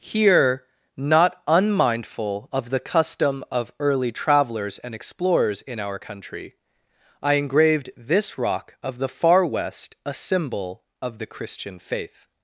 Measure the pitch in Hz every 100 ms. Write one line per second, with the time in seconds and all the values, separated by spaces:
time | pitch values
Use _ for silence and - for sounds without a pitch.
0 | - 214 208 175 135 127 _ _ _ -
1 | 139 156 175 - - 170 214 196 131 113
2 | - - 104 101 117 135 120 131 - 170
3 | 160 - 147 139 - 123 113 _ 143 135
4 | 123 - - 147 127 110 101 - 123 110
5 | - - 180 165 110 101 - 113 101 98
6 | - 101 - 87 90 _ _ _ _ _
7 | _ _ 143 147 143 135 160 156 - -
8 | 117 180 - - 113 95 - _ 131 123
9 | 131 - 165 180 175 107 92 - - -
10 | - 135 - 185 147 107 90 92 _ _
11 | 127 110 110 - 113 - 98 92 - 113
12 | 85 _ _ _